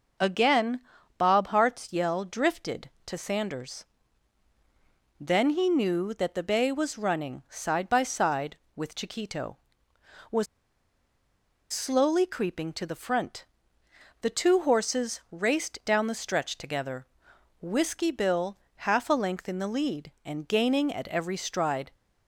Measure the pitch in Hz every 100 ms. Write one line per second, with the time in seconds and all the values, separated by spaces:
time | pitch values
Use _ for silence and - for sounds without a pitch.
0 | _ _ 190 185 247 262 226 247 _ -
1 | _ _ 180 196 196 214 226 - - 175
2 | 175 175 196 214 302 330 - 127 - _
3 | - 175 - 208 208 135 127 - - _
4 | _ _ _ _ _ _ _ _ _ _
5 | _ _ 147 180 269 311 370 330 196 175
6 | 196 220 180 185 175 214 254 269 311 -
7 | 208 160 143 131 _ - - 160 190 247
8 | 262 - 175 139 151 - _ - 156 -
9 | 185 - 208 160 117 - _ _ _ _
10 | _ - - 226 208 _ _ _ _ _
11 | _ _ _ _ _ _ _ - - 262
12 | 285 339 370 - 185 170 160 - 165 160
13 | - 247 - - - _ _ _ _ _
14 | - _ 226 - 349 359 302 226 214 254
15 | 240 - _ 170 208 311 - - - 214
16 | 220 220 - 175 - - 147 143 135 127
17 | - _ _ _ _ _ 170 226 320 -
18 | 339 262 196 175 180 196 _ _ - 220
19 | - 285 190 185 - 185 196 240 302 151
20 | - _ 143 151 151 214 240 277 294 -
21 | - 170 170 190 - 185 160 135 135 _
22 | _ _